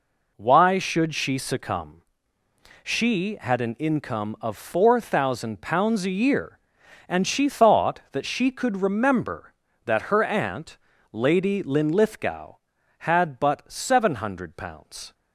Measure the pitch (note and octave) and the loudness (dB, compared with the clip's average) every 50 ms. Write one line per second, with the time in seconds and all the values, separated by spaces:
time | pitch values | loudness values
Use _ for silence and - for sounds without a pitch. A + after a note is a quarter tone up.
0 | _ _ _ _ _ _ _ - G2+ A#2 C3 D#3+ F3+ F#3 G3 F#3+ - - - E3+ | _ _ _ _ _ _ _ -4 4 6 8 8 8 6 4 0 -2 -2 0 0
1 | D#3+ D#3+ D3 - - - C3+ C3+ - - C#3 B2 - - G2+ F2 D#2+ D2 D2+ E2+ | 0 0 -2 -4 -2 -2 -2 -4 -2 -4 -4 -4 -2 -4 -4 -4 -4 -10 -18 -20
2 | _ _ _ _ _ _ _ _ _ _ _ _ _ - - - _ - - - | _ _ _ _ _ _ _ _ _ _ _ _ _ -20 -20 -16 _ -6 -2 0
3 | A3+ A#3+ A#3 E3+ F3+ G#3+ G#3 - - B2+ B2+ A#2+ B2 A2+ A#2 - D3+ D#3+ D#3 D3 | 0 0 0 0 -2 -4 -6 -8 0 0 0 0 0 -4 -4 -4 -2 -2 -2 -2
4 | - - A#2+ G#2+ G#2 G#2+ A2 - - A#2 G#2 - - - - F3 G3+ A#3 B3 A#3+ | -2 -4 -4 -4 -4 -6 -6 -6 -6 -8 -8 -8 -16 -6 0 4 4 4 4 2
5 | - - - D#3 C#3 C3 B2+ A2 - A2+ G#2+ - - - D#3+ F3 G3+ A3 A3+ G3+ | 0 -2 0 0 0 0 -2 -4 -6 -8 -8 -10 -6 -2 -2 0 0 0 0 -2
6 | F3 G3 F#3 F#3+ A#3 C#4 C4 B2 E2 - - _ _ _ _ _ _ - - - | -2 -4 -2 0 0 0 0 0 -4 -8 -16 _ _ _ _ _ _ -20 -20 -20
7 | - - F3 F3+ F#3+ - - - C#4+ C#4+ - - A#3 G#3+ F3+ G2 F2 A#2 - - | -8 -4 -2 -2 0 0 0 0 -2 -2 4 6 6 8 8 6 4 0 -4 -6
8 | _ _ - C#3 - - - - B3 C4 B3+ - - B3 G3 F#3+ F#3+ F#3+ G3 G#3+ | _ _ -8 -8 -6 -6 -4 -2 -2 -2 -2 -2 -4 -4 -2 0 -2 0 0 2
9 | A#3+ C#4 C4+ A3 - F#2+ E2+ D2+ - - _ _ _ _ _ _ _ - A2 G#2+ | 2 2 2 2 0 -4 -8 -8 -12 -20 _ _ _ _ _ _ _ 0 0 0
10 | - - G3+ G#3+ G#3+ C3+ G3+ G#3 C3 G2 F2+ B2 D#3+ - - _ _ _ _ _ | 0 0 0 0 2 0 0 -2 -2 -2 -6 -8 -10 -14 -20 _ _ _ _ _
11 | _ _ - G#2+ A#2+ C#3 E3 F#3+ F3 G3 G3 G3+ C#3+ C3+ C3+ D3 D3+ D3+ D#3+ G#3 | _ _ -6 0 2 2 2 2 2 0 -2 -4 -4 -2 0 0 0 2 2 2
12 | A3 G#3+ - _ - F#2+ D#2+ D#2+ D#2 - - _ _ _ _ _ _ _ _ _ | 2 2 0 _ -6 -6 -6 -6 -14 -18 -20 _ _ _ _ _ _ _ _ _
13 | - D#3+ E3 F3 F3+ D#3+ C3+ _ D3 C#3+ C#3+ - _ - - - - - C4 B3+ | -2 0 2 2 2 0 -2 _ 0 0 0 -2 _ -18 -14 -12 -2 2 2 2
14 | A3 G#3 C#3+ G#2 A2 G#2 F#2+ E2+ F2+ E2 - - G2+ F2 D#2+ D2+ - _ - - | 2 2 -2 -2 -6 -8 -6 -8 -10 -12 -10 -12 -12 -12 -12 -16 -20 _ -18 -18
15 | - - _ _ _ _ | -18 -18 _ _ _ _